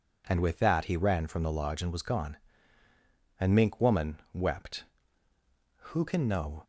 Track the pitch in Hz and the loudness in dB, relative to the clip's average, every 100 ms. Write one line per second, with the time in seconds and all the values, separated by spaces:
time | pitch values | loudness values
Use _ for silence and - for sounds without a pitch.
0 | _ _ - 90 87 - 110 82 - 85 | _ _ -2 2 2 2 2 2 0 0
1 | 98 90 78 85 80 78 73 78 87 85 | 2 0 -2 -2 -2 -2 -4 -4 -4 -6
2 | - 85 76 76 - _ _ _ _ _ | -4 -4 -4 -12 -20 _ _ _ _ _
3 | _ _ _ _ 95 104 110 - 123 98 | _ _ _ _ 4 4 4 2 2 2
4 | 78 78 _ 90 90 71 - - - _ | -2 -8 _ -2 -2 -2 -10 -16 -16 _
5 | _ _ _ _ _ _ _ _ - 160 | _ _ _ _ _ _ _ _ -6 -2
6 | 165 180 123 95 76 73 | 0 0 0 0 -2 -8